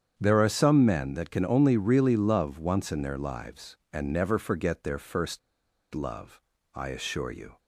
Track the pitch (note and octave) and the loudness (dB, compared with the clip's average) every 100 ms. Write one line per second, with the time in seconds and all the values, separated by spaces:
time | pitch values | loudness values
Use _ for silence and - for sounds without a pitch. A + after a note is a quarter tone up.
0 | _ _ G2+ G#2+ G#2+ - D3 D3+ A#2+ D#2+ | _ _ 2 4 2 4 4 6 6 4
1 | C2+ C#2 E2+ G2 F2+ B2+ C#3+ A#2 F#2+ C3 | -2 -6 -6 -4 0 4 4 4 2 2
2 | C3 A2+ G#2 G#2+ D2+ C#2+ D#2+ F#2+ - D#2 | 4 2 2 2 0 -4 -2 -2 -2 -4
3 | C#2 C#2 C#2 A#1+ A#1 - - - _ D#2 | -4 -4 -6 -8 -12 -16 -20 -20 _ -8
4 | C#2+ D#2 F#2 G#2+ - F2+ F2 D#2 D#2 C#2+ | -4 -2 0 -2 -2 -2 -2 -2 -6 -8
5 | - F2+ D#2+ - _ _ _ _ _ D2+ | -6 -6 -6 -8 _ _ _ _ _ -8
6 | C2+ A1 - - _ _ _ C#2 C2+ B1+ | -8 -8 -16 -20 _ _ _ -10 -8 -8
7 | - - B1+ - G#1 - | -8 -6 -6 -8 -16 -20